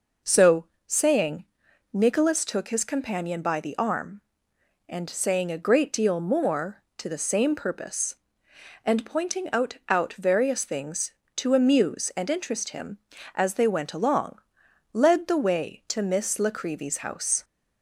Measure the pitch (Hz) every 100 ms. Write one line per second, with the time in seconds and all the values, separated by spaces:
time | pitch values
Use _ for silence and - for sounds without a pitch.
0 | _ _ - - 185 165 - _ _ -
1 | 302 277 156 165 - _ _ _ _ 196
2 | 226 302 311 311 - 190 185 226 - 277
3 | 262 185 175 170 165 156 156 - 226 151
4 | 78 202 _ _ _ _ _ _ - 175
5 | 170 - 190 185 175 165 185 262 294 -
6 | 214 170 170 302 262 147 170 - _ -
7 | 175 156 - 196 269 302 185 170 - -
8 | - - _ _ _ - - - - 226
9 | - 311 359 381 359 233 254 - - 185
10 | - - 185 190 269 254 - 147 143 170
11 | - _ _ - 254 262 254 277 170 -
12 | - - 185 339 - 220 - - 170 208
13 | _ - - - 190 196 233 180 139 160
14 | 240 240 117 - _ _ _ _ _ 214
15 | 294 349 349 339 202 175 147 - _ 226
16 | 202 185 214 - 208 214 170 151 143 -
17 | - - - - - _ _ _